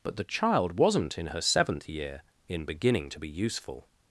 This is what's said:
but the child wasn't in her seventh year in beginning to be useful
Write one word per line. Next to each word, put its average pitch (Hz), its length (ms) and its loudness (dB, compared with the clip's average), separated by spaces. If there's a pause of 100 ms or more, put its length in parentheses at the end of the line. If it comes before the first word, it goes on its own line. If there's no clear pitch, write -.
but - 120 -4
the 101 80 -6
child 101 560 2
wasn't 156 380 4
in 85 100 -4
her 82 140 -4
seventh - 460 2
year 73 360 -6 (240)
in 80 180 -4
beginning 78 440 2
to 71 100 -12
be 78 100 -8
useful 80 580 -6 (220)